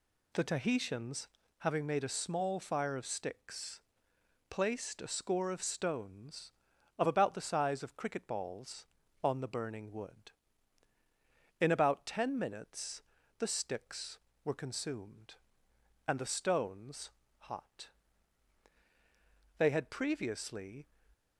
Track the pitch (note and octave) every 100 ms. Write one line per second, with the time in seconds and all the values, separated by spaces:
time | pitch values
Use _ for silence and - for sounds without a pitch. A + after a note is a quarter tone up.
0 | _ _ _ - B2+ D3+ B2+ B3 - B2
1 | A#2 C3+ - _ _ _ E3 D3+ D3 D3
2 | C3 - - F3 F#3+ F#3+ - D3+ C#3+ C3+
3 | - - C#3 - - - - - _ _
4 | _ _ _ _ _ - G3 A#3+ - -
5 | - - - F3+ F#3 F#3 - - F3+ C#3
6 | G2 G2 B2 - - _ _ _ _ -
7 | E3 D#3+ G3+ - - D#3+ C#3+ C#3 C#3 -
8 | G#3+ F3+ - G#2+ F2+ F#2+ C3 - - _
9 | _ _ C#3+ C3 B2+ A#2+ A2+ A2 G#2+ G#2+
10 | G2+ - - _ _ _ _ _ _ _
11 | _ _ _ _ _ _ E3 E3 C#3+ C#3+
12 | - G#3 B3 C#4 C#3+ G2+ - - - -
13 | _ _ _ _ A3 - - A#2+ _ -
14 | - - _ _ D3+ C3+ C#3 - D#3 B2
15 | G2 A2 A2 - _ _ _ _ _ _
16 | - C3+ C3 - F#3 E3+ G2+ G2 A#2 D3
17 | - _ _ _ - A2 _ - - _
18 | _ _ _ _ _ _ _ _ _ _
19 | _ _ _ _ _ _ D#3 D3 C3 -
20 | C4+ D4+ B2 G#2+ - A2 F#2+ B2 D3 _
21 | _ _ _